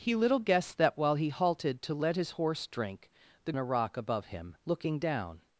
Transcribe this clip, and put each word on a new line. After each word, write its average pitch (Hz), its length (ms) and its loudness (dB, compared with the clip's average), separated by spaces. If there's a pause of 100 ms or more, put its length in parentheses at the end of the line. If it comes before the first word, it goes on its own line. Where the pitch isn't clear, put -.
He 233 120 0
little 240 240 4
guessed 185 400 2
that 160 180 4
while 151 160 4
he 151 160 0
halted 160 540 0
to 160 100 -6
let 156 220 0
his 175 160 -2
horse 160 380 -4
drink, 98 440 -8 (320)
the 165 120 -6
a 135 60 -2
rock 123 340 0
above 113 300 -2
him, 85 300 -12 (100)
looking 156 320 -2
down. 113 440 -4 (160)